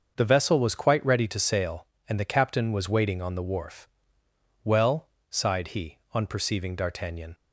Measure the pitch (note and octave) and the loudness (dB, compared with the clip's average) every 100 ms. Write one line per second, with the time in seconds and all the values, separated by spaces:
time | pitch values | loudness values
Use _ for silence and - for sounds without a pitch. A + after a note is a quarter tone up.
0 | _ - A2 C#3 - D#3 A#2 - - D3 | _ -2 4 4 4 2 2 2 2 2
1 | C3+ B2+ A2+ G2+ - G#2 F2+ E2 _ _ | 2 2 0 -2 0 0 -2 -6 _ _
2 | - G#2+ G2+ C#3 C3+ C3 A2+ G#2 F2+ A2 | -6 -4 0 0 2 0 -2 -2 0 2
3 | G#2 F#2 F2+ F2+ F2+ F#2 D#2 - - _ | 2 -2 -4 -4 -4 -4 -6 -16 -20 _
4 | _ _ _ _ _ _ G#2+ G#2+ A#2 D#3 | _ _ _ _ _ _ 2 4 4 0
5 | _ _ _ - G#2+ F#2 F2 A2 D#2+ _ | _ _ _ -2 0 -2 -4 -6 -8 _
6 | _ A2+ G#2+ G#2 - G#2 F#2 F2+ F2+ - | _ -4 -4 -4 -2 -2 -4 -4 -4 -4
7 | F2+ E2 E2 E2 _ | -8 -8 -12 -16 _